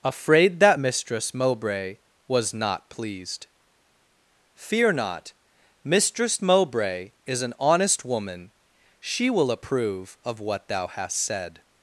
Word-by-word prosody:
"Afraid 160 +7 +4
that 205 -6 +8
Mistress 125 -4 -2
Mowbray 110 -6 -2 0.3
was 120 -5 +1
not 110 -2 -4
pleased." 100 -6 -9 1.1
"Fear 220 0 +2
not, 125 -5 -6 0.5
Mistress 210 - +2
Mowbray 120 - +1
is 130 -1 -3
an 125 -2 -5
honest 170 +7 +4
woman, 100 -6 -7 0.5
she 250 +1 -1
will 190 - +2
approve 105 -8 -4
of 120 -2 -7
what 105 -1 -6
thou - - -3
hast - - -6
said." - - -3
125 Hz, 115 wpm, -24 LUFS, 105-170 Hz, 1.1 s, that